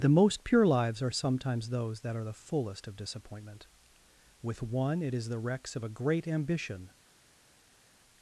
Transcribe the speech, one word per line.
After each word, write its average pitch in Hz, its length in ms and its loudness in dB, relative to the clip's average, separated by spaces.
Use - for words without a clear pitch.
The 139 80 6
most 185 340 6
pure 233 220 6
lives 120 380 2
are 123 80 0
sometimes 127 580 -2
those 117 320 -4
that 113 140 -6
are 113 80 -4
the 110 100 -6
fullest 113 540 -6
of 104 80 -12
disappointment. 104 720 -12
With 117 220 -6
one 131 400 -2
it 131 100 -2
is 117 160 -4
the 117 80 -4
wrecks 123 380 -6
of 117 80 -4
a 113 60 -8
great 147 380 -2
ambition. 147 640 -4